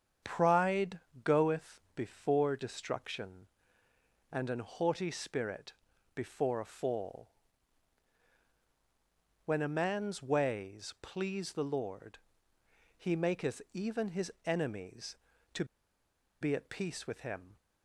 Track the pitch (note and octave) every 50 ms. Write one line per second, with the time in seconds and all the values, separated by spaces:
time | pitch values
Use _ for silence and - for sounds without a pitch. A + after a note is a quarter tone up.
0 | _ _ _ _ _ - - - E3+ E3+ E3+ F3 F3+ F#3+ F#3+ G3 G3 F3+ F#3+ -
1 | _ _ - C3 A2+ - D3 D3+ D#3+ D#3+ D#3+ D#3 - - - - _ _ _ -
2 | A#2 - - - - C#3+ C#3+ C#3+ D3 C#3+ C#3 C3 C#3 A#2 - - - - - -
3 | _ - - - G#2+ F#2+ F#2 F#2 F#2+ _ _ _ _ _ _ _ _ _ _ _
4 | _ _ _ _ _ _ - C3 C3 B2 B2 A#2+ A2+ - - - E3+ E3+ E3 -
5 | F#3+ F3 - - - - - C3+ A#2 G#2+ F#2+ - - - - _ _ _ _ _
6 | _ _ _ - A#2+ - - - D3+ B2+ A#2+ A2+ G#2+ - - - - C3 A#2+ A2
7 | F#2+ F#2 - - A2+ _ _ _ _ _ _ _ _ _ _ _ _ _ _ _
8 | _ _ _ _ _ _ _ _ _ _ _ _ _ _ _ _ _ _ _ _
9 | _ _ _ _ _ _ _ _ _ - D#3 D3+ D3+ D3 D3+ D#3 E3+ F#3 G3+ G#3
10 | G#3 G#3 F#3+ - C3+ B2+ D3 D3 C#3+ C3 A2+ G#2 G2 F#2+ G2+ G#2+ G2+ - - _
11 | - - - F#3 F#3+ G3 F#3+ G3 F3+ - - E3 C#3+ C#3+ D3 C#3 A#2 G2 F#2+ -
12 | - A2 - - _ _ _ _ _ _ _ _ _ _ _ _ _ _ _ _
13 | - F#3 E3+ E3 E3 F3 F3+ F3+ - C#3 - - - _ - F3+ G3+ A3+ A3 A#3
14 | A3 G3+ E3 F#3+ F#3 E3+ - _ _ E3 E3 F3 D#3+ B2+ G#2 G2+ F2+ F#2 G#2 A#2+
15 | - - - _ _ _ _ _ _ _ _ - E3 - _ _ _ _ _ _
16 | _ _ _ _ _ _ _ _ - D3 C#3+ C3+ - _ - - G3 F3 - -
17 | - - A#2 - - B2 G#2 F2+ F#2 F#2 G2+ _ _ _ _ _